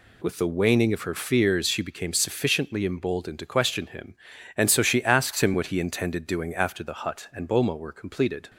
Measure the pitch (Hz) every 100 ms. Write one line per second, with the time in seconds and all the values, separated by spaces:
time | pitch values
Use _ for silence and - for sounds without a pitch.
0 | - - 87 - 87 85 107 120 113 104
1 | 92 82 - 127 101 90 80 - 92 -
2 | 87 82 - - - - 143 107 98 90
3 | 90 90 87 78 - 127 120 - 82 92
4 | - - - - - - 110 - 113 123
5 | 117 127 - - 104 92 85 90 87 -
6 | 90 85 82 87 82 90 90 - 80 78
7 | - - - 95 87 117 117 80 78 -
8 | 95 - 123 76 -